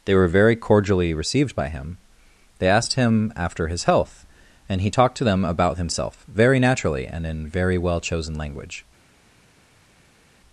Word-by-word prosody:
They 100 - +2
were 95 -1 +5
very 100 +6 +5
cordially 100 -6 +2
received 115 - -1
by 65 - -3
him; 80 +4 -12 0.6
they 95 - 0
asked 110 +6 +3
him 115 -4 +1
after 85 -1 -4
his 85 +1 -5
health, - - +1 0.4
and 95 -2 -3
he 105 +1 -1
talked 125 +1 +2
to 140 - -3
them 95 -4 +2
about 90 +1 0
himself 85 -1 -5
very 125 +5 +4
naturally 125 - +1
and 80 +3 -9
in 80 -1 -8
very 90 +3 -1
well 85 -1 -2
chosen 80 -2 -5
language. 75 -3 -11
90 Hz, 160 wpm, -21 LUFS, 85-110 Hz, 0.6 s, were